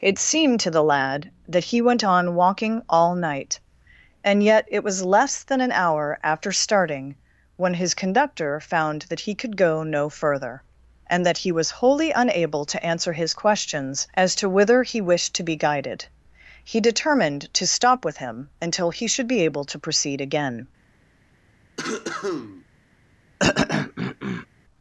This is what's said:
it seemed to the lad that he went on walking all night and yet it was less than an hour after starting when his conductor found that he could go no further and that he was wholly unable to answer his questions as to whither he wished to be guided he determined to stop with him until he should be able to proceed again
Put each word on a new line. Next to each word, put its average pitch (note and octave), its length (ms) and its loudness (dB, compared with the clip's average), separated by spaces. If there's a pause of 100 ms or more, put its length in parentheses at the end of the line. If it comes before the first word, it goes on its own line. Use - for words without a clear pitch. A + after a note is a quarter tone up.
it G3 140 2
seemed D4 440 2
to F3+ 100 0
the D#3+ 100 4
lad C#3+ 480 0 (180)
that E3+ 180 0
he A#3+ 140 0
went A#3+ 240 2
on F3+ 300 2
walking G3 560 2
all E3+ 240 4
night D#3+ 460 -4 (640)
and G3+ 180 4
yet G#3+ 260 6
it G#3 160 -2
was F#3+ 200 -4
less G#3 400 2
than C4 180 0
an B3+ 100 0
hour D3+ 520 0
after D#3 280 -2
starting D#3 640 0 (420)
when F3+ 200 0
his F3 180 -2
conductor F#3+ 680 0
found D#3 500 -2
that E3 100 -6
he G#3 160 -6
could A3 200 -8
go E3 280 2
no D3+ 260 -2
further C3+ 540 -4 (420)
and F3+ 220 0
that E3+ 100 2
he F#3 140 -4
was E3 180 0
wholly C#4+ 400 2
unable E3 560 0
to - 180 -6
answer E3+ 300 -4
his D#3+ 220 -4
questions D3 800 -2
as F#3 220 2
to G3+ 120 -2
whither G#3 320 4
he A#3 200 -4
wished F3 340 0
to F#3+ 80 -4
be E3 120 -4
guided D3 480 -2 (600)
he - 180 -2
determined G#3 720 0
to F3+ 140 0
stop B3+ 360 2
with D#3 140 -4
him B2 320 -10 (100)
until E3+ 300 -2
he G3 160 -6
should A3+ 220 -2
be A#3 160 2
able C#3+ 220 -2
to - 140 -12
proceed C#3+ 400 -4
again C#3 480 -4 (4000)